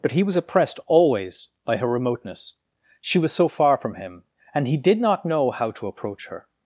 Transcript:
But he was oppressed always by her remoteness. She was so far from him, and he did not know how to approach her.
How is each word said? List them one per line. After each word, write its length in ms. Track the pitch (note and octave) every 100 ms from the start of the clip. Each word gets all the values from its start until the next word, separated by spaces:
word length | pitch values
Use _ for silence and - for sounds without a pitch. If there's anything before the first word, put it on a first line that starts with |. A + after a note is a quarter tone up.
But 120 | C#3+
he 100 | D3
was 120 | G3+
oppressed 440 | F3+ - F#3+ - - -
always 600 | D#3+ E3 A2 F#2 - - _
by 140 | - A2
her 80 |
remoteness. 680 | A#2+ B2 B2 A#2 G2 - - _ _ _ _ _
She 180 | - F3+
was 120 | D#3+
so 160 | - E3+
far 300 | - D3 C3+
from 180 | A2+
him, 280 | G#2 F#2+ F2+ _ _ _
and 140 | D3 B2+
he 100 | D3+
did 220 | F3 A3
not 260 | A#3 F#3+
know 260 | E3+ D#3+ B2+
how 180 | - A2+
to 160 | - G2+
approach 420 | - G#2+ G2 -
her. 180 | F#2 _ _